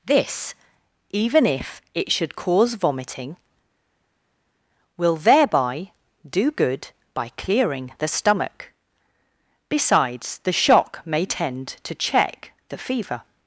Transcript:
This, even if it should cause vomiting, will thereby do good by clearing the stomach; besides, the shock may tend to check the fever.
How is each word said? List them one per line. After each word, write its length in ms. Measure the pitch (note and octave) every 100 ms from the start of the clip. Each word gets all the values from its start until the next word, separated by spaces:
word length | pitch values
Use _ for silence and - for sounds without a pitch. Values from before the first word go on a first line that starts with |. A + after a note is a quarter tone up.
This, 520 | - C#4 C3 - - - _ _ _ _ _
even 340 | G#3 A3+ D4+
if 360 | A3 C3+ - - _
it 180 | E3+ -
should 240 | - E3
cause 380 | - - F3 A#3+
vomiting, 640 | A3+ D#3+ C3 B2+ - B2+ F3 _ _ _ _ _ _ _ _ _ _ _ _ _ _ _ -
will 200 | E3+ D#3+
thereby 760 | E3+ D4 C#4+ C#3+ B2 C3+ F#3+ _ _ _ C#3
do 220 | F3+ C4
good 380 | - C#3 C3+ - _ _
by 160 | - A#2 -
clearing 560 | - A3 G#3 C3+ B2+ -
the 100 | D#3
stomach; 640 | - G#3 G#3 C3+ _ - _ _ _ _ _ _ _ _ _ _
besides, 680 | D4 - F3 B2+ B2 - -
the 80 | -
shock 500 | F3 - G#3+ - -
may 220 | E3 D3+ F#3+
tend 500 | - D#3 B2+ C3 -
to 100 | -
check 580 | D#3+ - B3+ - - - _ _
the 80 | F#3
fever. 460 | - B3+ G3 A#2+ _ _